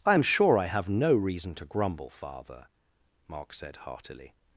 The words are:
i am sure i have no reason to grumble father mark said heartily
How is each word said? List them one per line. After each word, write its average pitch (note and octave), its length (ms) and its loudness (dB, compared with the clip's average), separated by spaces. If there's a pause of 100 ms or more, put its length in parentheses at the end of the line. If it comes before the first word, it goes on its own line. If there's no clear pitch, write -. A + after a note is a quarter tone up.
i G3+ 100 6
am D#3+ 80 6
sure D#3 360 4
i F2+ 80 0
have F2+ 220 -2
no C3 260 4
reason F#2 420 0
to - 100 -14
grumble F2+ 440 -4
father C2 580 -14 (600)
mark D2+ 260 -12
said D2 240 -12
heartily C2 560 -14 (220)